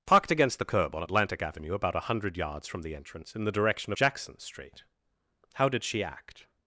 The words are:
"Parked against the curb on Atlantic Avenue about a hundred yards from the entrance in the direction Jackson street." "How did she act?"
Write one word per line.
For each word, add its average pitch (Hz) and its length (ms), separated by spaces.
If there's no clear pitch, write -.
"Parked 190 260
against 151 280
the - 60
curb 80 300
on 82 80
Atlantic 95 400
Avenue 78 320
about 92 220
a - 40
hundred 101 360
yards 76 300
from - 160
the 78 140
entrance 78 400
in 110 80
the 104 80
direction 104 440
Jackson - 440
street." - 440
"How 135 140
did 123 140
she 104 200
act?" - 440